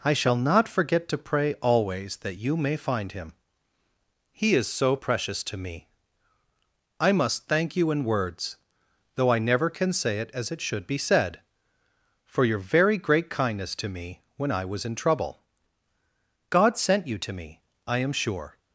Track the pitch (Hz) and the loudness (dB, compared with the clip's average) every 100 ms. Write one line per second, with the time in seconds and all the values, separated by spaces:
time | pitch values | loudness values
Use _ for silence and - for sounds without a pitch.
0 | 143 147 131 123 131 190 226 - 156 170 | 0 0 2 2 4 4 2 -2 2 0
1 | 170 143 - 147 147 - 123 120 101 92 | 0 -6 -2 0 0 0 4 4 2 -4
2 | 98 - 101 92 120 165 139 151 - 120 | -6 -8 -8 -4 -4 -2 -2 -2 -2 -2
3 | 98 95 80 _ _ _ _ _ _ _ | -4 -8 -12 _ _ _ _ _ _ _
4 | _ _ _ _ 220 156 104 - 135 135 | _ _ _ _ 2 2 2 0 0 2
5 | - 113 - 98 - 95 92 82 _ _ | 0 -2 -2 -6 -8 -8 -8 -10 _ _
6 | _ _ _ _ _ _ _ _ _ _ | _ _ _ _ _ _ _ _ _ _
7 | 170 196 123 - - 151 165 180 160 147 | 4 4 2 -2 -2 -2 0 0 0 0
8 | 117 107 92 85 - - _ _ _ _ | 0 0 -2 -6 -12 -12 _ _ _ _
9 | _ - 127 117 113 127 160 - 185 180 | _ 0 2 4 2 2 0 -2 -2 0
10 | 117 104 113 127 113 165 - 107 92 139 | -2 -2 -6 -6 -6 -6 -6 -6 -4 -6
11 | - 185 92 - _ _ _ _ _ _ | 2 2 2 -6 _ _ _ _ _ _
12 | _ _ _ - 123 104 95 160 196 214 | _ _ _ 2 2 2 2 4 4 0
13 | - 151 170 - 127 101 95 - 104 92 | 2 0 0 -2 -2 -2 -6 -6 -8 -6
14 | 87 - _ - 139 95 92 101 117 113 | -10 -12 _ -6 -2 -2 -4 -6 -6 -2
15 | 165 151 80 - _ _ _ _ _ _ | 0 0 -2 -8 _ _ _ _ _ _
16 | _ _ _ _ _ 175 220 220 - 202 | _ _ _ _ _ 4 4 2 0 0
17 | 160 104 - 95 80 78 _ _ - 123 | 0 -6 -6 -10 -12 -16 _ _ -4 0
18 | 135 139 - 92 73 _ _ | 0 -2 -4 -4 -8 _ _